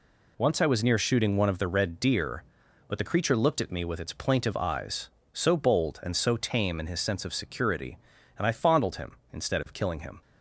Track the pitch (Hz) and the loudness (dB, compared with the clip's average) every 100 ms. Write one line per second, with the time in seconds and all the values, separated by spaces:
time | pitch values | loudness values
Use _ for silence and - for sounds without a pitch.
0 | _ _ _ - 127 - 160 117 120 110 | _ _ _ 0 0 2 2 4 4 2
1 | - 127 107 98 101 92 92 95 95 82 | 4 4 4 4 2 2 0 2 2 0
2 | 131 110 71 62 - _ _ _ _ 104 | 0 2 -2 -6 -14 _ _ _ _ -6
3 | - 180 - 120 127 - - 90 85 82 | 0 0 2 2 2 0 -4 -2 -4 -4
4 | 78 - - 131 117 - 87 69 50 - | -8 -6 0 2 2 -2 -2 -2 -6 -10
5 | - _ _ - 160 170 127 98 78 - | -10 _ _ -2 0 2 4 4 2 -4
6 | 87 87 - 117 - 120 98 82 80 87 | -6 -2 0 -2 -2 -2 0 -2 -6 -4
7 | - 98 90 - - - 120 80 65 - | -4 -4 -6 -8 -10 -4 -2 -2 -6 -14
8 | _ _ _ - 107 113 170 160 98 - | _ _ _ -4 -2 2 2 2 0 -4
9 | 65 - _ 82 - 85 - - 98 80 | -12 -14 _ -10 -4 -4 -4 -4 -4 -4
10 | - - _ _ | -10 -14 _ _